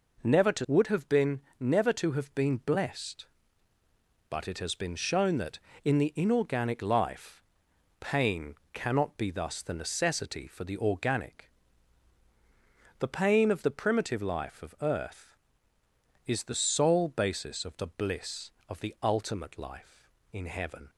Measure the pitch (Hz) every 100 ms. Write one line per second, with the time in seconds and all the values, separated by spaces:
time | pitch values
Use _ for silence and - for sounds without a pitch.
0 | _ _ 113 156 202 - - 147 220 208
1 | - 143 143 139 _ _ 123 170 226 226
2 | 170 143 139 135 139 123 - 175 160 -
3 | - - - _ _ _ _ _ _ _
4 | _ _ _ 78 95 90 90 - 92 85
5 | - 175 196 151 80 - _ - 147 147
6 | 151 - 190 240 214 127 120 117 98 117
7 | 71 65 - - _ _ _ _ _ _
8 | - 143 120 87 73 71 _ - 120 135
9 | 147 - 101 92 82 - - 85 85 -
10 | 170 - - - - - 90 98 110 98
11 | 127 131 71 - - _ _ _ _ _
12 | _ _ _ _ _ _ _ _ - _
13 | 135 - 196 214 220 196 147 - 208 226
14 | - 110 98 85 69 - - - 151 113
15 | 62 - - _ _ _ _ _ _ _
16 | _ _ - 113 - 120 - - 151 175
17 | 170 - 101 - - - 92 - 90 -
18 | 101 85 - - - _ _ - 107 -
19 | 113 110 - 101 76 - 67 67 - -
20 | _ _ _ 101 87 98 85 - 71